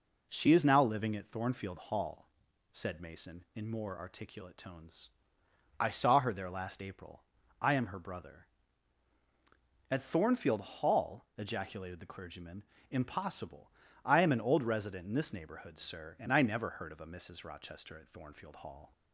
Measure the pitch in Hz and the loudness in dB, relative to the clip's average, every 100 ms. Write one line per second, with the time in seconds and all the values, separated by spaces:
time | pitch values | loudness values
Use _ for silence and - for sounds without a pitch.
0 | _ _ _ - - 165 143 139 127 107 | _ _ _ 2 6 8 8 6 6 2
1 | 107 107 98 110 117 123 98 90 - 107 | -2 -2 -6 -2 -2 -2 -6 -8 -2 -2
2 | 80 - _ _ _ _ _ - 104 82 | -2 -6 _ _ _ _ _ -6 -6 -6
3 | 85 82 - 85 - - 107 113 104 92 | -10 -10 -10 -12 -14 -10 -6 -4 -6 -8
4 | 92 - 104 - 92 - 95 85 80 - | -10 -12 -14 -14 -16 -16 -16 -16 -16 -14
5 | - _ _ _ _ _ _ _ 113 - | -14 _ _ _ _ _ _ _ 0 4
6 | 131 135 127 98 92 92 92 - 98 95 | 6 6 4 -4 -6 -6 -6 -6 -10 -12
7 | 80 - _ _ _ _ 131 143 107 95 | -18 -20 _ _ _ _ 2 2 0 -6
8 | 90 90 76 73 _ _ _ _ _ _ | -8 -10 -12 -20 _ _ _ _ _ _
9 | _ _ _ _ _ _ _ _ _ 135 | _ _ _ _ _ _ _ _ _ -2
10 | - 160 220 247 139 107 - - 147 190 | 2 2 4 4 2 2 -2 0 4 4
11 | - 98 _ - 104 107 98 104 92 87 | 2 -10 _ -10 -4 -4 -4 -8 -10 -10
12 | 90 - 90 90 85 92 - _ _ 131 | -12 -12 -12 -12 -12 -12 -14 _ _ -2
13 | 123 - 196 - 92 71 - _ _ - | 0 -2 -2 -4 -6 -12 -20 _ _ -10
14 | - 151 180 120 110 139 117 110 101 92 | 6 8 8 4 6 4 4 0 0 -6
15 | 87 120 160 92 78 76 87 80 - 82 | -2 -2 -2 -6 -10 -14 -14 -6 -6 -6
16 | 78 82 107 139 117 113 101 - 80 78 | -12 -8 4 6 6 2 -4 -6 -10 -10
17 | 80 82 - - 80 73 - 76 - 78 | -10 -8 -10 -10 -12 -12 -12 -12 -12 -16
18 | 78 90 76 71 78 - 80 69 - _ | -16 -16 -16 -14 -16 -14 -14 -14 -18 _
19 | _ | _